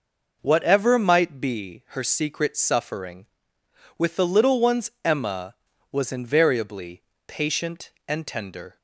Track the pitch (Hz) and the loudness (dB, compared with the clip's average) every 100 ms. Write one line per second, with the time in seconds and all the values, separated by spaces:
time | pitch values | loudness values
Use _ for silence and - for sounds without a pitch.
0 | _ _ _ _ 135 160 156 202 220 247 | _ _ _ _ 2 2 4 4 4 4
1 | 190 175 170 139 135 113 98 87 _ 131 | 4 4 4 -2 -4 -4 -6 -14 _ -6
2 | 123 - 151 - 151 - - 123 - 104 | -2 0 -2 -2 -2 0 0 0 -2 -8
3 | 92 90 104 _ _ _ _ _ - _ | -8 -12 -20 _ _ _ _ _ -20 _
4 | 165 - 180 196 262 254 240 240 - _ | -2 0 2 4 4 4 2 2 -4 _
5 | 170 151 113 95 92 _ _ _ _ 139 | -2 0 -2 -6 -10 _ _ _ _ -4
6 | 127 127 120 147 160 123 104 101 87 87 | -4 -6 0 2 4 2 -2 -8 -12 -14
7 | _ _ - - 151 - 170 170 - _ | _ _ -18 -6 -4 -4 -6 -10 -18 _
8 | - 156 156 120 101 87 90 _ | -8 -8 -6 -8 -8 -12 -14 _